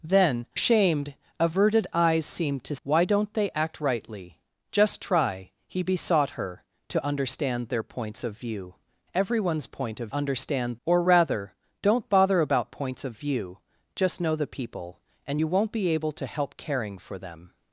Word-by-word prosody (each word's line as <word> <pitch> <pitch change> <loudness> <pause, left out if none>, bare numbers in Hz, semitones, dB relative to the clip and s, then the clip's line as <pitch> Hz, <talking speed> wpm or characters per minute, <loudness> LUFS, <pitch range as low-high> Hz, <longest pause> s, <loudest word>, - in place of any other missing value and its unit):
"Then," 155 -9 +4
shamed, 165 - +3 0.2
averted 200 +7 +4
eyes 165 -2 +3
seemed 140 -6 -3
to 145 - -3
"why 160 +5 +4
don't 205 +2 +1
they 210 -2 +1
act 155 0 -2
rightly?" 110 - -4 0.3
"Just 210 +1 +3
try," 115 - 0 0.2
he 185 - -3
besought 175 -5 +1
her, 90 -1 -6 0.3
"to - - 0
understand 135 -4 -1
their 120 -3 0
points 110 0 -8
of 110 -4 -4
view 100 -7 -7 0.4
everyone's 190 - +1
point 115 -5 -6
of 120 -1 -7
understand. 135 -4 -1
Or 175 +1 +4
rather, 170 - +4 0.3
don't 215 +3 +3
bother 190 -2 +5
about 155 - +2
points 130 -2 -6
of 120 -5 -7
view; 120 -11 -3 0.4
just 185 -2 +1
know 160 -2 +1
the 150 -2 -1
people, 90 -8 -9 0.3
and 145 +2 -1
you 160 0 +1
won't 200 +5 +1
be 210 -6 0
able 160 -1 0
to - - -6
help 145 -2 -4
caring 110 -9 -3
for 95 +1 -10
them. 90 -2 -14
145 Hz, 160 wpm, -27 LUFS, 120-180 Hz, 0.4 s, bother